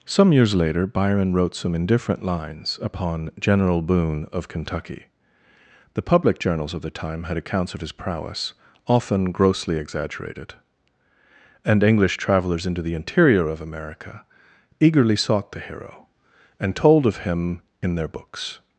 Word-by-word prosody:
Some 195 -4 +6
years 120 -7 +5
later 85 +1 +1
Byron 95 -1 +1
wrote 90 -1 +1
some 85 - -3
indifferent 100 +5 0
lines 80 -4 -5
upon 85 -4 -5
"General 95 -4 +3
Boone 80 -3 -1
of - - -6
Kentucky;" - - -9 0.9
the - - -3
public 175 0 +3
journals 80 -5 -2
of - - -7
the - - -7
time 80 +1 -8
had 85 0 -5
accounts 90 +2 -3
of - - -11
his 80 - -7
prowess, - - -6 0.3
often 105 -6 +2
grossly 95 -2 +1
exaggerated; 75 -1 -8 1.1
and 105 -1 +4
English 105 -4 +5
travelers 90 -2 0
into 90 -1 -3
the 85 0 -4
interior 100 - +4
of 80 +1 -5
America 80 0 -12 0.6
eagerly 140 -9 +5
sought 105 -3 0
the - - -11
hero - - -14 0.5
and 95 -2 -3
told 155 -3 +6
of 105 - -1
him 85 0 -3 0.2
in 90 -2 -2
their 80 -2 -3
books. - - -10
90 Hz, 145 wpm, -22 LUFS, 85-100 Hz, 1.1 s, Some